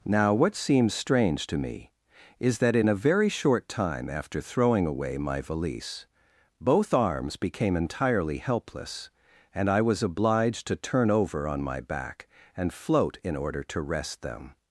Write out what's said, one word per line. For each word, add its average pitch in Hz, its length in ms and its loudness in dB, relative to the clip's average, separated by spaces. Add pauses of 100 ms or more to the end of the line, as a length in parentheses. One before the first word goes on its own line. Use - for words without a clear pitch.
Now 104 280 4
what 151 220 2
seems 123 400 4
strange 107 520 2
to 78 120 -2
me 58 320 -8 (480)
is 120 180 0
that 117 180 2
in 107 140 6
a 107 60 4
very 170 340 2
short 127 400 0
time 69 400 -4
after 73 320 -4
throwing 117 460 2
away 67 320 -4
my 69 220 -2
valise 78 680 -6 (520)
both 151 320 2
arms 78 440 0
became 98 420 0
entirely 85 640 0
helpless - 720 -6 (420)
and 98 160 0
I 101 140 4
was 113 180 2
obliged 110 680 0
to 98 80 0
turn 120 360 2
over 80 360 2
on 71 140 -2
my 67 200 -4
back 64 460 -10 (300)
and 90 160 -2
float 131 500 0
in 85 120 -4
order 71 280 -4
to - 180 -6
rest 76 420 -6
them. 64 320 -12 (140)